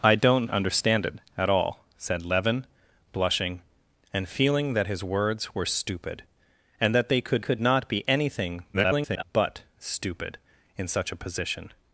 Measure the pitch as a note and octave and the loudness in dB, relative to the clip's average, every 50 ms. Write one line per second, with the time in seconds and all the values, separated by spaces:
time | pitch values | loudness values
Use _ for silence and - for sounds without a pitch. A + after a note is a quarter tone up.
0 | - A2 A2 G#2 C3 B2+ B2+ C3 A#2 G#2 G#2+ G2+ F#2+ F#2 - - - A2 A2 A2 | 8 6 6 8 6 4 4 4 2 0 0 0 0 0 0 2 2 2 2 2
1 | F#2 - - - _ - _ - F#2+ F#2+ G2 F#2 E2+ E2+ - - _ _ _ _ | 0 -2 -6 -8 _ -12 _ -2 2 2 4 2 2 0 -4 -8 _ _ _ _
2 | - - F2+ E2+ E2+ F2 F2+ F#2+ F#2+ A2+ A#2 C3 C3 _ _ _ _ _ _ _ | -6 -4 -4 -4 -2 0 0 2 2 2 -2 -2 -6 _ _ _ _ _ _ _
3 | _ _ - F#2+ F#2 F2+ - - F#2+ F2+ F2+ F2+ _ _ _ _ _ _ _ _ | _ _ -2 0 0 0 2 0 -2 -4 -6 -8 _ _ _ _ _ _ _ _
4 | _ _ - G2 F#2+ - - - C3+ C#3 C#3+ C#3+ D3 C#3 B2 G#2+ G2 F#2+ G2+ F2 | _ _ -6 -6 -6 -4 0 2 2 2 2 0 -2 0 0 -2 -2 -2 -4 -6
5 | G2 F2+ F#2+ G2+ G#2 G#2+ A2 A2 - - - G2 F2 - - - - - F#2+ E2+ | -4 -2 -2 0 0 0 -2 -4 -8 -8 -6 -6 -4 -4 -4 -4 -4 -6 -6 -6
6 | - E2 E2 - - _ _ _ _ _ _ _ _ _ _ _ A2+ G#2+ A2+ B2 | -6 -10 -10 -12 -16 _ _ _ _ _ _ _ _ _ _ _ 2 4 4 4
7 | A#2 - C3+ B2+ - - C3+ A2+ G#2+ - C3 G#2+ A#2 B2 C3 C3 - - A2 G2+ | 2 4 0 0 0 0 -2 -2 0 -2 -2 2 2 2 2 2 0 -2 -4 -4
8 | - - C3 D3 D3+ C#3 - - G2 F2 E2+ F2 F2+ _ - G2 G2 F#2 F#2+ D3 | 0 0 0 0 0 -2 -2 -4 -4 -4 -6 -8 -10 _ -2 2 2 2 2 0
9 | D3 - G2 - - _ - A2 G2 - - - - _ _ _ - - - - | 0 -2 -4 -6 -6 _ 2 2 2 2 -2 -12 -20 _ _ _ -10 -10 -8 -6
10 | - G2 E2+ - F2+ F2+ - - _ _ _ _ _ _ _ - F#2 F2 - - | -6 -6 -6 -6 -8 -10 -10 -12 _ _ _ _ _ _ _ -8 -6 -2 -2 -2
11 | F2+ - - - - F2+ E2+ - F2+ - - - - - - _ _ _ | -2 -2 -6 -8 -8 -8 -6 -4 -4 -4 -6 -8 -10 -16 -18 _ _ _